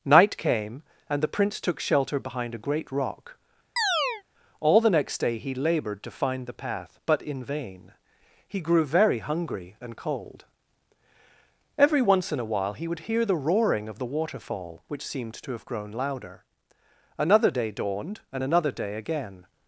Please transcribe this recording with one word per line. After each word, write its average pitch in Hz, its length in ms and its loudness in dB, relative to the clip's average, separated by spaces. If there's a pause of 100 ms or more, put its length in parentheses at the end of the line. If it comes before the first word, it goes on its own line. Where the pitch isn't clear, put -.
Night 170 300 8
came, 117 460 -2 (280)
and 143 120 0
the 147 60 2
Prince 202 320 0
took - 200 -2
shelter 143 400 0
behind 120 360 -6
a 110 100 -12
great 147 260 -4
rock. 131 460 -4 (1200)
All 170 220 6
the 220 80 2
next 160 300 0
day 120 180 -2
he 127 160 -6
labored 127 500 -2
to 110 80 -10
find 127 360 -4
the 127 60 -10
path, 107 520 -8
but - 160 2
in 135 220 -8
vain. 98 500 -8 (540)
He 196 120 -4
grew 165 240 4
very 147 360 4
hungry 107 600 -4
and 117 160 -10
cold. - 480 -6 (1300)
Every 285 240 6
once 190 300 4
in 139 80 0
a 117 60 -2
while 101 280 0
he 147 140 -8
would 165 200 -6
hear 226 180 0
the 190 120 0
roaring 147 500 2
of 107 100 -8
the 123 80 -4
waterfall, 120 840 -6
which 143 180 -8
seemed 117 280 -6
to - 180 -10
have 113 140 -8
grown 104 260 -6
louder. 117 520 -6 (720)
Another 190 340 6
day 117 200 0
dawned, 104 480 -4 (120)
and 131 120 -4
another 151 300 2
day 104 240 -6
again. 107 500 -6 (220)